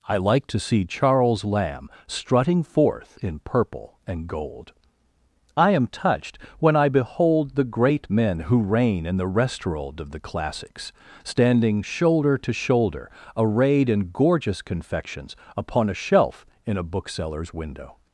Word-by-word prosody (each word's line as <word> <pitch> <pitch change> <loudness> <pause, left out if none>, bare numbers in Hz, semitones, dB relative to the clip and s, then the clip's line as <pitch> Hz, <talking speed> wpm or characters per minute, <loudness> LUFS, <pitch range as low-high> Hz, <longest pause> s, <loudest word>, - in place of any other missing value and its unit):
I - - 0
like 120 +9 +2
to 110 - -3
see 105 0 0
Charles 120 +2 +2
Lamb 100 -10 -3 0.2
strutting 165 +8 +1
forth 150 0 0
in 85 -9 -6
purple - - -4
and 85 -3 -8
gold. 75 -3 -10 0.8
I - - +6
am - - +3
touched - - -3 0.2
when 160 -1 +5
I 145 -1 +5
behold 140 +2 +1
the 140 - +3
great 125 +4 0
men 100 -5 +1
who 120 +7 +2
reign 110 -4 +1
in 90 +2 -2
the' 90 0 -2
restaurant 90 - -3
of 75 -3 -11
the - - -11
classics' - - -8 0.3
standing 115 -4 +3
shoulder 150 - +2
to 120 - -4
shoulder, 115 - 0 0.3
arrayed 125 +5 +3
in' 100 -5 0
gorgeous 135 - +1
confections' 90 -4 -8 0.2
upon 115 -4 -1
a - - -4
shelf - - +2 0.2
in 110 -3 -2
a 90 - -3
bookseller's 85 -2 -7
window. 80 -4 -12
110 Hz, 145 wpm, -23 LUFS, 90-135 Hz, 0.8 s, I